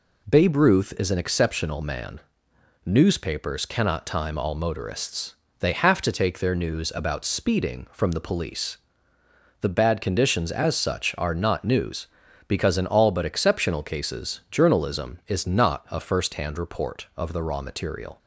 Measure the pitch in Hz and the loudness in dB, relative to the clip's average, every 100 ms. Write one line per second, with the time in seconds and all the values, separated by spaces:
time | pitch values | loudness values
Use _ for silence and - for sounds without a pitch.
0 | _ _ - 147 185 143 147 95 95 - | _ _ 4 6 6 6 6 6 4 -4
1 | 95 90 - - 117 - 80 76 73 64 | -2 0 0 2 2 2 -4 -4 -4 -6
2 | 50 - _ _ _ _ _ _ - 104 | -8 -12 _ _ _ _ _ _ 2 6
3 | 190 - 92 73 76 69 - - 107 80 | 6 4 -2 -4 -4 -6 -4 0 0 0
4 | - 82 78 76 69 76 85 71 55 - | -2 -4 -2 -4 -4 -2 -4 -4 -8 -8
5 | - - - _ _ _ 90 90 175 190 | -6 -6 -10 _ _ _ -2 2 2 2
6 | 123 - 95 - 92 90 82 80 82 - | -2 0 0 0 -2 0 -2 -2 -4 -4
7 | 80 76 - - - 220 73 64 - - | -4 -4 -4 -2 0 0 -2 -6 -14 -2
8 | 98 82 - 87 73 - - - _ _ | 0 0 -2 -4 -4 -6 -8 -8 _ _
9 | _ _ _ _ _ _ 104 87 110 110 | _ _ _ _ _ _ -2 2 2 2
10 | - 92 131 - 82 - 160 - - 60 | 0 2 2 0 -2 -2 0 0 -2 -2
11 | - - 87 82 110 - 98 127 62 - | -4 -2 -2 0 0 0 2 0 0 -8
12 | - _ _ _ _ 101 98 92 92 107 | -12 _ _ _ _ 2 2 2 2 4
13 | 110 90 80 - 196 208 - 78 - 78 | 4 2 -4 0 0 2 -2 -2 -4 -6
14 | 73 64 - - _ - 165 101 71 71 | -4 -6 -8 -10 _ 4 6 4 2 -4
15 | 64 85 - 98 92 98 110 71 - 82 | -8 -12 -4 -2 0 2 2 2 -6 -8
16 | - 92 - - 73 78 85 - 67 - | -2 0 0 -4 -6 -6 -8 -4 -6 -6
17 | - - 82 85 80 71 - - 85 - | -14 -8 -6 -4 -4 -4 -6 -8 -8 -8
18 | 50 - | -12 -14